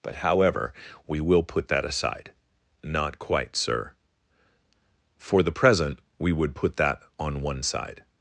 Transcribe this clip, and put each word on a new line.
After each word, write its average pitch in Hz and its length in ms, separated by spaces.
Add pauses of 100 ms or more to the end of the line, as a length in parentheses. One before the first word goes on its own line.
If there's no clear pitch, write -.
But, - 120
however, 85 580 (340)
we 78 140
will 85 220
put - 240
that 69 180
aside." - 460 (520)
"Not 76 360
quite, - 360
sir." 58 380 (1200)
"For 95 240
the 82 100
present 82 480 (200)
we 87 140
would 76 220
put - 220
that 71 240 (180)
on 73 220
one 69 220
side. - 400 (180)